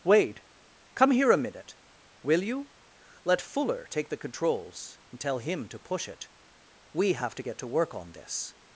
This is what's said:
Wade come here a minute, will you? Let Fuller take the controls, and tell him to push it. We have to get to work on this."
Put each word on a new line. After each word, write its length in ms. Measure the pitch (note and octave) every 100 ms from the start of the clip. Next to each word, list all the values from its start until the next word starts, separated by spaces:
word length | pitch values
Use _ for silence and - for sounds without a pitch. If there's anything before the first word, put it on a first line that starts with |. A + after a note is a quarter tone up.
Wade 400 | E3+ G#3+ C3 - - - - - -
come 160 | - C4+
here 200 | B3 C4+
a 60 | F3
minute, 380 | A#2 F#2 - - _ - - -
will 180 | C3+ E3
you? 300 | G3 C4 C#4 - - - - -
Let 160 | F3 F3+
Fuller 460 | - C#4 C4 G2+ -
take 220 | D3+ D3+
the 80 | D3
controls, 800 | C3+ - E3 A#2+ F2 - - - -
and 80 | B2
tell 180 | C#3+ C3
him 300 | A#2+ F3+ A2
to 120 | A2
push 280 | - F#3 -
it. 220 | F2+ - - - - - - -
We 220 | D#3 G3+
have 220 | A#2+ A#2+
to 80 | -
get 160 | B2 A2
to 80 | B2
work 260 | C#3+ E3
on 200 | G#2 F2
this." 420 | D#2+ - - - - -